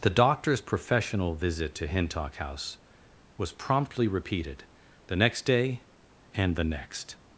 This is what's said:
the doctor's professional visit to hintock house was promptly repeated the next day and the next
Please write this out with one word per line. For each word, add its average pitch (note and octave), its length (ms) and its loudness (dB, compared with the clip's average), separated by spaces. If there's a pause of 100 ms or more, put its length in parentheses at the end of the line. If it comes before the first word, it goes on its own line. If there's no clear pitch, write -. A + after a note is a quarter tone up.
the G#2+ 80 4
doctor's C3 520 4
professional G2 720 0
visit D#2+ 400 -2
to E2 100 -4
hintock D#2 520 -2
house C#2 420 -10 (580)
was F#2+ 140 -4
promptly B2 560 0
repeated F2 560 -4 (420)
the F#2 100 -4
next A2 300 2
day B2+ 380 2 (500)
and F#2 220 2
the E2+ 80 0
next - 540 -6 (200)